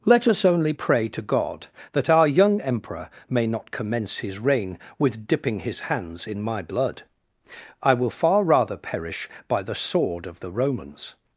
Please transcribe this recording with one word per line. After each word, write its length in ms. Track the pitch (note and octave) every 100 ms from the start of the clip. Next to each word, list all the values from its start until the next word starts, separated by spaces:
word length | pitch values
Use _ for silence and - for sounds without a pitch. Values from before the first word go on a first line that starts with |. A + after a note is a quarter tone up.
Let 240 | - A#3+ A#3+
us 160 | G#3
only 280 | F#3 F3 D#3
pray 380 | - - C3 A2
to 120 | -
God 460 | G#2+ B2 D#2+ E2 - - -
that 180 | C#3+ C3
our 160 | D#3+ D#3
young 360 | C#3+ G3+ G#3
emperor 480 | C#3 A#2 - E2+ E2+ - _
may 180 | B2 A2+
not 240 | A2+ -
commence 480 | - G#2+ A#2 G#2 -
his 220 | G#2 F#2+
reign 380 | A#2+ C3+ F#2+ F2+ - -
with 300 | C#3 A2 G#2+
dipping 320 | D#3 B2 G#2
his 200 | A#2 G2+
hands 460 | - C#3+ E2+ E2+ -
in 160 | G2+
my 200 | G#2+ A2
blood; 400 | F2 G2+ C3 - - _ _ _ _ - - _
I 120 | C#3
will 160 | B2 B2
far 360 | - E3 G3+
rather 320 | F#3 C#3+ G2+ F#2+
perish 520 | - G#2 E2 - - - _
by 160 | A2
the 100 | G2
sword 540 | G#2 - F3+ A#2+ F2 E2+
of 100 | E2
the 140 | F#2
Romans. 640 | G2 C#3 A#2+ C#2+ D2 - - _